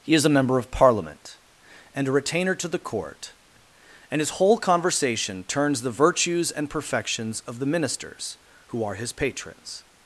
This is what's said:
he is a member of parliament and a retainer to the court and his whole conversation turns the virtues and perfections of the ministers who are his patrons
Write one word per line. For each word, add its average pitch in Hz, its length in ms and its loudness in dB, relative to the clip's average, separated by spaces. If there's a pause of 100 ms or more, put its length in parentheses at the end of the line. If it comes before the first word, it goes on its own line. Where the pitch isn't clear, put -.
he 156 140 4
is 147 100 6
a 156 40 6
member 131 280 4
of 120 140 -2
parliament 104 680 2 (560)
and 139 140 -2
a 135 40 0
retainer 170 440 0
to - 120 -8
the 170 120 -4
court - 540 -8 (760)
and 147 100 -2
his 147 120 -2
whole 202 260 4
conversation 147 840 0
turns 143 400 0
the 127 80 -2
virtues 170 580 2
and 151 220 -6
perfections 113 720 -4
of 120 180 -14
the 135 80 -2
ministers 135 720 -4 (300)
who 117 140 -4
are 101 120 -4
his 113 180 -8
patrons - 680 -8 (220)